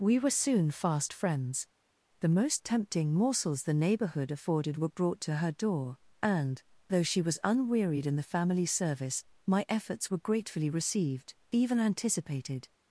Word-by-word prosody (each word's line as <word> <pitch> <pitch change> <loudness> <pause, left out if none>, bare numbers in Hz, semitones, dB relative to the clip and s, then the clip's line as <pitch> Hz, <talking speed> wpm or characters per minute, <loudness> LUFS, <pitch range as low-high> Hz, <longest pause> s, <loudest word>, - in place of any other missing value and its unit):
We 220 +5 +5
were 280 +2 +2
soon 215 - +4
fast 150 -1 -1
friends. 135 -9 -2 0.5
The 165 -1 +4
most 245 - +2
tempting 205 -9 0
morsels 185 - +2
the 160 - 0
neighborhood 160 - +1
afforded 150 0 -1
were 160 -1 -3
brought 175 -1 0
to 155 -2 -2
her 165 +2 0
door, 150 -8 -3 0.2
and, 150 -11 0 0.2
though 180 -3 +3
she 185 +3 +2
was 165 -3 0
unwearied 210 - +2
in 145 - 0
the 145 0 -4
family 180 0 +1
service, 140 -7 -1 0.2
my 195 +1 +3
efforts 220 -1 -2
were 190 - -1
gratefully 195 -5 -2
received, 155 - -1 0.2
even 245 0 +3
anticipated. 165 - -1
170 Hz, 155 wpm, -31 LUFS, 150-210 Hz, 0.5 s, We